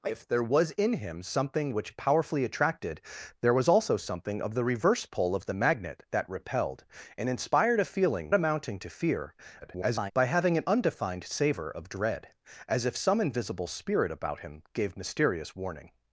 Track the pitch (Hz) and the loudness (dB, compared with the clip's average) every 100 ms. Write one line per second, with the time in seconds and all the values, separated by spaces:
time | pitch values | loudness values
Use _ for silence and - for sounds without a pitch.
0 | - - - 120 113 143 165 - 214 202 | -6 -8 2 4 6 6 4 4 2 2
1 | 98 82 95 139 139 151 143 107 98 - | -2 -6 -2 0 0 0 0 0 -2 -2
2 | - 156 156 151 120 - 147 165 87 78 | 4 4 2 0 0 2 0 0 -6 -8
3 | - - - _ 120 127 127 196 - 107 | -12 -16 -16 _ 4 6 6 6 4 0
4 | - 90 104 104 107 113 120 120 175 240 | 0 -6 -4 -4 -2 -2 0 2 2 2
5 | - - 90 92 - 95 127 147 87 - | -2 -2 0 0 -2 0 0 0 -6 -12
6 | - 107 - 92 - 127 80 67 _ - | -4 -4 -4 -8 -4 -2 -2 -6 _ -20
7 | - - 120 123 - 143 226 233 185 - | -18 -6 -4 -4 0 2 4 2 0 0
8 | 185 98 78 196 156 156 - 98 92 - | 0 0 0 0 2 -2 -4 -8 -10 -4
9 | 170 92 73 _ - - - 90 107 117 | -2 -2 -4 _ -20 -20 -14 -4 -2 -2
10 | 101 127 127 175 175 165 156 233 180 - | 0 0 2 2 2 0 2 0 0 -2
11 | 98 90 - - 147 117 78 - 85 98 | -6 -6 -8 -2 0 0 -6 -10 -10 -4
12 | 104 76 - _ _ - - 120 120 - | -2 -4 -10 _ _ -20 -4 -2 0 0
13 | - 214 175 123 107 92 87 - - 202 | 0 2 0 -2 -4 -6 -6 -8 -4 0
14 | 92 80 76 73 78 76 _ - 101 95 | -2 -2 -6 -6 -10 -16 _ -4 -4 -4
15 | 92 - 147 85 76 92 92 76 76 _ | -8 0 0 0 -8 -8 -8 -8 -16 _
16 | _ | _